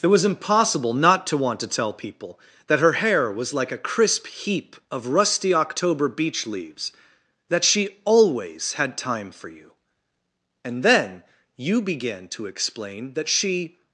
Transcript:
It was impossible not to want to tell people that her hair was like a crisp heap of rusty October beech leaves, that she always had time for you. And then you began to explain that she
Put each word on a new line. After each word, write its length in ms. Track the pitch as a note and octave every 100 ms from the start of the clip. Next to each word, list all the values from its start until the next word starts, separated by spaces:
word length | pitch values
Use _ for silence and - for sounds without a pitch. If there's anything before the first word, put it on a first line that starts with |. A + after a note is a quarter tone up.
It 40 | E3+
was 180 | G3
impossible 680 | G3 F3+ - G#3+ A3 D#3 A#2
not 340 | B2 E3 F#3 -
to 100 | D3
want 220 | B2+ G#2+
to 80 | A2
tell 260 | - A2
people 460 | - G#2+ - F#2+ - _ _ -
that 120 | D3
her 140 | D#3+
hair 380 | C3 A3 F#3 A#2+
was 220 | G2+ B2
like 180 | C#3 B2+
a 60 | B2
crisp 480 | - - A3 - -
heap 480 | - - F#3 - - _
of 180 | C3+ A#2
rusty 460 | D#3 G3+ - F#3+
October 540 | E3+ D#3 - F3+ D3+ C#3+
beech 380 | - D#3+ - A2+
leaves, 440 | G2+ D#2+ D2+ - _ _ _ _ _ _
that 140 | E3+
she 340 | - G#3 G3+ _
always 680 | - A3+ G#3+ B2 F2+ D#2+ -
had 240 | - C3+ -
time 320 | C3 A2+ G2
for 180 | - E2+
you. 220 | D#2+ - _ _ _ _ _ _ _ _ _
And 200 | B2 B2
then 400 | F3 A#3+ G#2 F#2 _ _ _ -
you 260 | C3+ A3+
began 460 | G3 D3 A#2+ F#2+ F#2
to 180 | - G#2
explain 680 | F#2+ - - G#2 G2 C3
that 140 | C3 D#3
she 520 | - G3 F3+ E3+ _ _